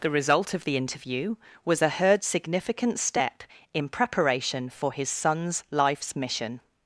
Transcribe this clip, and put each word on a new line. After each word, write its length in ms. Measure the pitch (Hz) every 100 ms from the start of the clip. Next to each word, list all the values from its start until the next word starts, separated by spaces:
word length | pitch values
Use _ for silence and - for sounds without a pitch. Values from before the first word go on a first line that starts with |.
The 80 | 160
result 460 | 147 139 151 196
of 80 | 180
the 140 | - 135
interview 580 | 127 - 131 127 180 226 - -
was 180 | - 165
a 80 | 156
heard 340 | - 190 202
significant 760 | - - - 180 - 226 240 226
step 440 | - - 127 _ - - _
in 160 | 160 143
preparation 840 | - 147 - 147 127 - 135 127
for 220 | - 143
his 200 | 139 135
son's 520 | - 160 156 170 - -
life's 460 | 147 139 143 -
mission. 440 | 143 127 - 113 123 _ _